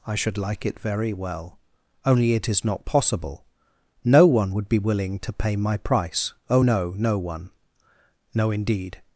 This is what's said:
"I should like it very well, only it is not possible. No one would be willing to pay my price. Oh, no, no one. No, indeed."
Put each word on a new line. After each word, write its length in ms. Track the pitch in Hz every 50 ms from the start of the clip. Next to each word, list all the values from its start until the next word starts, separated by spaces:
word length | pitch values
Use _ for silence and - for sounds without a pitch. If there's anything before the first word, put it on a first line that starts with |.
| _
"I 100 | - 107
should 220 | - - 117 95
like 280 | 101 95 101 107 - -
it 140 | 110 - -
very 340 | - 110 101 107 113 113 104
well, 460 | 92 95 90 85 82 82 90 - - _ _ _ _ _ _ _ _ _
only 280 | 135 131 120 120 117 117
it 160 | 110 - 120
is 160 | 104 - -
not 200 | 110 98 - -
possible. 600 | - - 143 - - - 87 82 71 73 - - _ _ _ _ _ _ _ _ _ _ _ _
No 220 | 120 131 147 180
one 300 | 175 131 113 101 95 92
would 160 | 107 101 -
be 100 | 113 107
willing 400 | 98 110 107 101 98 92 95 98
to 140 | - - -
pay 240 | - - 110 104
my 200 | 101 104 104 104
price. 560 | 101 - - 135 110 87 - - - - - - _ _ _
Oh, 140 | 120 131
no, 320 | 127 123 117 98 87 87 92
no 200 | 101 110 113 107
one. 320 | 101 87 87 80 80 90 - _ _ _ _ _ _ _ _ _ _ _ _ _ _ _ _ _
No, 160 | 113 110 110
indeed." 500 | 107 104 104 107 110 98 92 95 - - - _ _